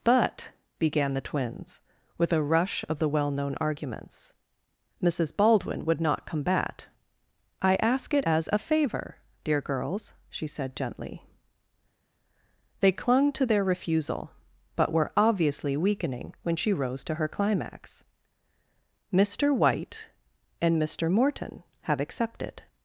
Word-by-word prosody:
"But!" 250 +2 +3 0.3
began 150 -3 +1
the 135 - -1
twins, 130 -4 -6 0.4
with 170 0 +1
a 155 -2 +3
rush 165 +5 +1
of 155 -2 -2
the 155 - +2
well 145 -1 +1
known 140 0 -2
arguments. 150 -6 -5 0.7
Missus 170 -3 +1
Baldwin 215 +2 +3
would 165 0 +1
not 155 -2 0
combat. 165 +4 -2 0.7
"I 190 0 +4
ask 255 +6 +1
it 285 -1 +3
as 160 0 +1
a 210 - +4
favor, 300 +3 -1 0.2
dear 150 -1 +1
girls," 145 - -4 0.2
she 155 - -5
said 140 -3 -6
gently. - - -7 1.6
They 195 -1 +6
clung 260 +8 +3
to 265 -1 +1
their 210 -4 +3
refusal, 170 -4 -1 0.5
but - - +2
were 160 -2 +1
obviously 160 -10 +2
weakening 165 -8 -2
when 170 -1 0
she 205 +5 +1
rose 130 -5 -2
to 155 - -3
her 155 -1 -1
climax: 205 +3 -3 1.1
"Mister 205 +10 +4
White 445 - 0 0.5
and 165 -1 +3
Mister 155 +1 0
Morton 245 - 0 0.2
have - - 0
accepted!" 230 -1 -5
165 Hz, 130 wpm, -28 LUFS, 150-210 Hz, 1.6 s, They